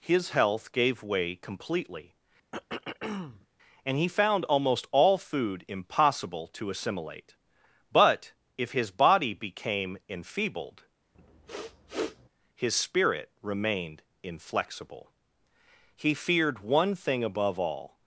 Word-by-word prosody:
His 180 +2 +1
health 105 +2 +2
gave 120 -2 +2
way 90 -4 -1
completely, 110 - -7 1.7
and 135 0 -1
he 170 +4 +2
found 205 0 +3
almost 135 -4 +2
all 185 +8 +7
food 120 - -4
impossible 90 -3 +1
to - - -7
assimilate. - - -7 0.6
But, - - +6 0.2
if 120 -1 -4
his 120 -6 -1
body 110 - +5
became 100 -1 -4
enfeebled, 85 -2 -6 1.7
his - - -1
spirit - - +2
remained 100 -6 -3 0.2
inflexible. 85 -4 -7 0.9
He 150 0 +2
feared 150 - +1
one 155 - +3
thing 135 -10 -1
above 100 -3 -1
all. 90 - -5
115 Hz, 100 wpm, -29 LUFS, 100-150 Hz, 1.7 s, all